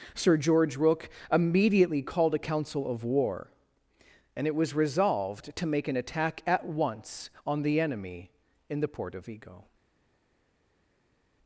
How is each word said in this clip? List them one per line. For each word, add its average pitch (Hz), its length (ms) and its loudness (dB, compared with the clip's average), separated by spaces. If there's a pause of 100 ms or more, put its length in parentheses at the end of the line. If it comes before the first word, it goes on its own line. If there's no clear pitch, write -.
(120)
Sir 170 240 4
George 156 400 4
Rooke 160 320 2 (220)
immediately 175 680 4
called 160 320 0
a 151 60 0
council 151 500 -4
of 117 140 -4
war, 117 480 0 (840)
and 139 120 -2
it 151 80 -2
was 151 180 0
resolved 143 800 0
to 180 100 -4
make 147 220 -2
an 135 100 -2
attack 160 480 -4
at 180 200 0
once 147 640 -4 (160)
on 147 180 -2
the 151 160 2
enemy 98 520 -6 (380)
in 147 100 -4
the 147 80 -2
port 92 280 -8
of 92 100 -12
Vigo. 107 440 -16 (1800)